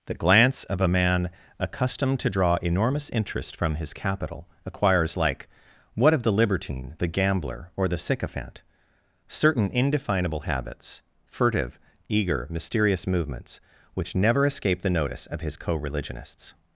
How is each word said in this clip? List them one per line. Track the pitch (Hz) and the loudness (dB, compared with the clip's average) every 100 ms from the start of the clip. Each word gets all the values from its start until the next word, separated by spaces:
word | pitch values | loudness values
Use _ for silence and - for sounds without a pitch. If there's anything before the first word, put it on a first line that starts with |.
| - | -8
The | |
glance | - 82 104 127 - | -2 4 6 6 2
of | - 92 | -2 0
a | 90 | 2
man | 92 90 90 87 - - - | 4 4 2 0 -6 -20 -6
accustomed | 90 - 127 - 131 135 | -6 -2 -2 0 -2 0
to | 120 | 0
draw | 95 90 | 2 2
enormous | 87 87 87 117 143 - | 2 2 2 0 -2 -2
interest | 117 101 - - | -2 -2 -6 -8
from | - 82 | -2 -2
his | 76 76 | -2 -4
capital | - 98 98 76 - - _ | -4 -4 -4 -6 -8 -14 _
acquires, | - - 98 92 80 | -14 0 2 4 2
like | 90 78 67 - - _ _ _ | 0 0 -2 -12 -20 _ _ _
what | - 139 | 2 4
of | 156 | 4
the | 113 | 2
libertine, | 101 113 92 - 65 64 78 | 2 2 2 -2 -8 -8 -4
the | 87 | -2
gambler, | 90 98 95 71 58 87 - | 0 0 0 -4 -8 -10 -2
or | 92 | 0
the | 85 | 0
sycophant, | - 131 82 - 58 - _ _ _ _ _ _ _ | -2 -2 -2 -6 -10 -16 _ _ _ _ _ _ _
certain | - 160 147 101 | 2 2 2 0
indefinable | 123 135 139 - 95 87 78 | 2 0 0 0 0 0 -2
habits, | 73 67 57 - - - _ _ _ | -2 -4 -4 -10 -10 -10 _ _ _
furtive, | - 120 107 62 - _ _ - | 0 2 2 -4 -8 _ _ -2
eager, | 107 90 67 67 | 0 2 -2 -2
mysterious | 82 - 110 104 95 | -4 -2 2 2 2
movements, | - 92 73 60 - - _ _ _ | 0 0 0 -6 -10 -14 _ _ _
which | - 85 | -6 -2
never | 92 107 127 | 2 2 2
escape | 143 - - 90 | 2 2 0 0
the | 95 | 2
notice | 87 73 - - | 2 0 -4 -6
of | - | -4
his | 78 | -4
co | - - | -4 -2
religionists. | 80 73 73 71 58 - - - - _ | -2 -2 -4 -6 -10 -10 -12 -14 -16 _